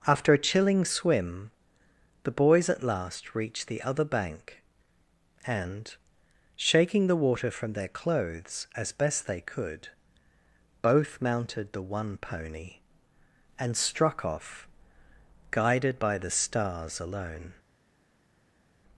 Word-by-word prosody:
After 145 +1 +7
a 145 - +6
chilling 190 +5 +4
swim, 105 - 0 0.7
the - - -2
boys 160 +7 +6
at 180 - 0
last 95 -7 -4
reached 110 0 -4
the 115 -2 -7
other 135 +4 0
bank, 90 - -5 0.8
and, 105 -2 -5 0.6
shaking 175 +5 +5
the 180 -1 +4
water 125 -6 +1
from 115 -3 -6
their 100 -2 -5
clothes 90 - -3
as - - -4
best 145 0 0
they 95 -4 -4
could, - - -8 0.9
both 145 +5 +3
mounted 120 -4 -3
the 95 - -7
one 105 +1 -6
pony 80 0 -11 0.8
and 120 -3 -3
struck 155 +5 +2
off, 75 - -7 0.8
guided 125 +4 +2
by 105 -4 0
the 90 -2 -8
stars 90 -9 -1
alone. 90 -1 -9
115 Hz, 115 wpm, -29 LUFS, 95-145 Hz, 0.9 s, After